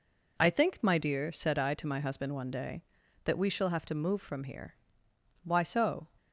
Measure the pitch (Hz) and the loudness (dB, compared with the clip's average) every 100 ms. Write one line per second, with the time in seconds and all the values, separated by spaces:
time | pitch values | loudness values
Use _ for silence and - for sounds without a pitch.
0 | _ _ _ _ 170 214 349 - 202 170 | _ _ _ _ 4 6 4 4 2 2
1 | 147 139 151 - 160 147 139 151 151 139 | 2 -2 -2 -2 0 0 0 -2 -2 -2
2 | 147 139 139 143 127 123 135 165 _ _ | -2 -4 -4 -4 -4 -6 -6 -10 _ _
3 | _ _ - 160 196 - 190 165 - 151 | _ _ -2 0 0 2 0 0 -2 -2
4 | 165 202 - 135 135 - - _ _ _ | 0 -2 -4 -8 -8 -10 -12 _ _ _
5 | _ _ _ _ 165 175 170 233 214 135 | _ _ _ _ 0 0 2 2 2 0
6 | 160 _ _ | -10 _ _